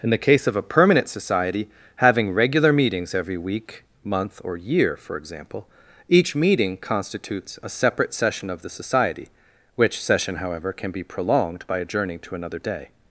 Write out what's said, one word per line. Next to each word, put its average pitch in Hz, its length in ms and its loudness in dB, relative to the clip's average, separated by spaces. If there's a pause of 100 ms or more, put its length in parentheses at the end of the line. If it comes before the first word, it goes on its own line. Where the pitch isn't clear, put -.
In 117 60 0
the 113 80 4
case 135 300 4
of 110 80 0
a 101 80 0
permanent 175 440 4
society, 98 600 -2 (300)
having 117 360 4
regular 139 400 4
meetings 98 400 0
every 92 240 -2
week, 95 460 -6 (200)
month, 101 400 -4
or 90 140 -6
year, 95 400 0
for - 180 -10
example, 78 520 -12 (420)
each 175 260 4
meeting 147 400 2
constitutes - 880 -6
a 110 80 -10
separate - 440 0
session 104 360 -2
of 90 140 -8
the 92 60 -10
society, - 600 -2 (460)
which 117 260 2
session 95 360 0
however 90 360 -6
can - 180 -8
be 90 120 -8
prolonged 90 640 -2
by 92 100 -4
adjourning 90 400 -4
to - 180 -12
another 85 240 -8
day. 85 320 -8 (180)